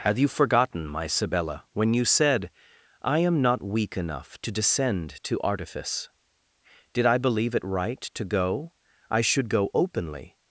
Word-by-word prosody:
Have 105 +3 +1
you 140 +2 +4
forgotten, 125 - +2
my 80 +2 -5
Sibella, 80 - -1
when 110 +2 +2
you 120 +1 +2
said 135 -7 +4 0.5
'I 150 +4 +2
am 170 -3 +3
not 125 0 +3
weak 105 +1 -3
enough 80 -7 -7
to - - -5
descend 105 - +1
to - - -3
artifice. - - -4 0.8
Did 120 0 0
I 120 +1 +5
believe 120 -2 0
it - - 0
right 95 +6 -3
to 110 - -6
go, 100 - -2 0.4
I 110 - +3
should 120 +3 +3
go 100 -2 +1
openly. 85 - -3
115 Hz, 160 wpm, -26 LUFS, 95-130 Hz, 0.8 s, I